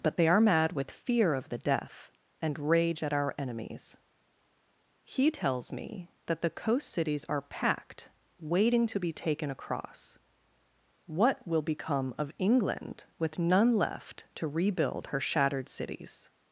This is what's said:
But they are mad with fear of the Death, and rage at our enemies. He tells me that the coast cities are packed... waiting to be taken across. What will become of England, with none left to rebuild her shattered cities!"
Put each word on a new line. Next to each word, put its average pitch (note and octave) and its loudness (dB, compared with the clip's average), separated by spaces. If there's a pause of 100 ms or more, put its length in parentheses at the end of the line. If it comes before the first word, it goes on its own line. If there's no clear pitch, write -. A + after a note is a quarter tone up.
But D#3 0
they D#3+ 4
are F#3+ 6
mad E3 4
with C#3 -2
fear A3 2
of C3 -4
the A#2 -4
Death, - -2 (300)
and D3+ 0
rage E3 2
at D3 -2
our C#3+ 0
enemies. - -8 (1040)
He C#4 2
tells C3 -2
me - -10 (160)
that E3 -2
the E3 0
coast - -2
cities D3+ -2
are D3 0
packed... - -6 (280)
waiting A3 2
to G#3 -2
be E3+ 0
taken D3+ -2
across. - -8 (880)
What F3 2
will D#3+ 2
become C#3+ -2
of C#3+ -4
England, G3 2 (120)
with D#3+ -2
none G3 4
left - -4 (100)
to D#3 -4
rebuild E3+ 0
her C#3 -4
shattered C#3 -2
cities!" - -10 (220)